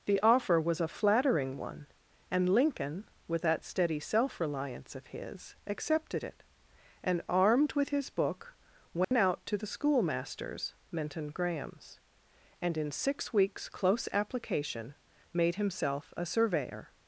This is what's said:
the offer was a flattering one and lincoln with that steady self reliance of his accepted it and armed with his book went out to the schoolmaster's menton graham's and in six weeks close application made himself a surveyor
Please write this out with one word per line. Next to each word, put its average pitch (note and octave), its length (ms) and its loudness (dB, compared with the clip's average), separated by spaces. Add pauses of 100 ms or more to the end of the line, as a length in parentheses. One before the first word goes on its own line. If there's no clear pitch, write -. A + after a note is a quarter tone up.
the G3+ 160 2
offer A3 380 4
was D#3+ 220 0
a E3 60 2
flattering G3+ 680 2
one - 280 -8 (460)
and F3+ 180 2
lincoln G3 560 2 (220)
with E3 160 0
that E3 200 2
steady E3 360 0
self A#3 400 0
reliance C#3 560 -4
of - 120 -10
his - 480 -10 (120)
accepted G#3 560 -2
it - 200 -10 (600)
and F3 260 0
armed A3 440 4
with C#4+ 160 0
his C#4+ 200 -2
book - 460 -2 (380)
went F#3 240 0
out F#3+ 280 2
to G#3 120 -2
the G3+ 100 -6
schoolmaster's E3 1040 -2 (180)
menton D3+ 380 -4
graham's D#3 720 -6 (600)
and E3+ 180 0
in D3+ 120 -2
six - 400 -2
weeks - 380 0
close - 460 0
application D3 840 -4 (380)
made E3+ 240 2
himself E3 600 -2
a F3 80 -2
surveyor F3+ 680 -2 (160)